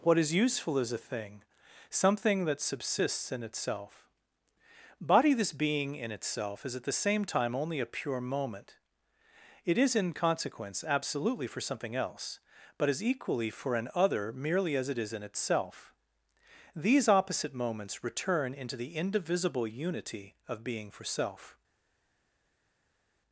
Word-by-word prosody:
What 170 0 +7
is 160 -1 +4
useful 195 - +3
is 125 -2 -1
a 115 - -1
thing, 105 -4 -9 0.5
something 200 -1 +4
that 150 -3 0
subsists - - 0
in 125 -2 -4
itself; 105 -2 -6 0.9
body 245 - +7
this 215 -8 +1
being 145 -1 0
in 115 -6 -6
itself 100 +1 -4
is 130 -2 -4
at 125 - -8
the - - -1
same 205 +1 +3
time 120 -10 0
only 155 +2 -2
a 125 - 0
pure 135 0 -4
moment: 125 -4 -5 0.9
it 170 - +2
is 260 -1 +5
in 185 -6 +2
consequence 160 - -1
absolutely 150 - 0
for - - -7
something - - -4
else, - - -4 0.4
but 145 -2 +3
is 140 +6 0
equally 225 - 0
for 125 +2 -3
an 115 +1 -2
other 145 - +2
merely 160 +4 0
as 130 0 0
it 140 - -2
is 115 -1 -3
in 110 - -5
itself: 105 0 -2 0.8
these 225 - +5
opposite 190 -7 +4
moments 115 -5 -4
return 140 +1 0
into 130 -2 -7
the 130 +8 -7
indivisible 175 - 0
unity 110 - -6
of 115 -2 -7
being 110 -4 -5
for - - -16
self. - - -4
140 Hz, 145 wpm, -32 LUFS, 120-180 Hz, 0.9 s, What